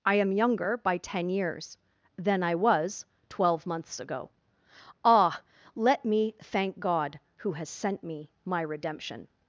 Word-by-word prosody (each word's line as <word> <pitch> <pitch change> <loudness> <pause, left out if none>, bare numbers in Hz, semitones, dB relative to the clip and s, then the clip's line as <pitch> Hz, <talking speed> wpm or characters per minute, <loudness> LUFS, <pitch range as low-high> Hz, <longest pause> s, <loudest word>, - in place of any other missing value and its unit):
I 195 +1 +5
am 200 -1 +4
younger 225 +1 +2
by 185 -5 +2
ten 175 0 -4
years 175 -4 -3 0.4
than 195 0 +1
I 170 -1 +1
was 195 -2 +2 0.2
twelve 175 -3 +1
months 165 -1 -6
ago. - - -8 0.7
Ah, 210 -7 +7 0.3
let 255 +4 +3
me 220 0 +2
thank 195 -2 -2
God, 155 -6 -1 0.2
who 200 - -3
has 160 -1 -8
sent 200 +2 -4
me 150 -2 -10 0.2
my 180 -2 -1
redemption. 155 0 -7
185 Hz, 145 wpm, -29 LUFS, 165-205 Hz, 0.7 s, Ah